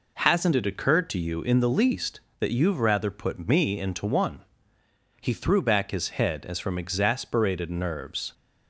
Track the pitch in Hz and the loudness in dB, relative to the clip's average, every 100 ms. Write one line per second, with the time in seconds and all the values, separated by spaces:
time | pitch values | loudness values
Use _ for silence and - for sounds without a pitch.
0 | _ - 147 170 175 135 101 - - 165 | _ 0 2 4 2 2 0 -2 2 2
1 | - 90 82 82 - 123 120 147 254 92 | 0 -4 -2 -2 2 2 4 2 2 0
2 | - - _ _ - 120 180 160 113 104 | -6 -12 _ _ -2 2 0 2 2 2
3 | 104 - - - 85 160 127 98 95 90 | -2 -4 -6 -4 2 2 2 0 -2 -2
4 | 104 147 180 - - _ _ _ _ _ | -2 0 -2 -6 -18 _ _ _ _ _
5 | _ _ - 113 - 196 117 104 98 92 | _ _ -4 -2 2 2 4 2 2 -4
6 | - - 104 76 - 87 98 90 87 92 | -4 0 0 0 -6 -6 -2 -4 -4 0
7 | 104 127 - 120 104 87 85 87 90 76 | 0 0 -2 0 2 0 -2 -2 -2 -4
8 | 71 - - - _ _ | -6 -8 -10 -14 _ _